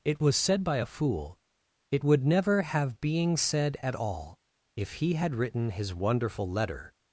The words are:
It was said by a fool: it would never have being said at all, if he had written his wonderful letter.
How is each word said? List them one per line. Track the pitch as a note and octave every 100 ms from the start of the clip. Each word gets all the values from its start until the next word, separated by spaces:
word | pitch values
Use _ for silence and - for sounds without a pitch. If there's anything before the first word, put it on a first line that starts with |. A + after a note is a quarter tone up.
It | - D3+
was | D3+
said | - - G3
by | F3 C#3
a |
fool: | A#2 - D3+ F2 D2 - _ _ _ _ _
it | C#3
would | C#3+ D3
never | C3+ F3+ F#3+ G3+
have | D#3 D3+ C#3 A2+
being | D3+ E3 E3+
said | E3 - D3+ D3 C#3
at | C3
all, | - A2 F#2 D2+ - _ _ _ -
if | G2
he | - D#3+
had | D#3+ E3+
written | A#2+ B2 A#2+ A#2
his | F#2+ G2+
wonderful | F2 G2+ A#2+ A#2 - F#2
letter. | F#2+ G#2+ C2+ - _ _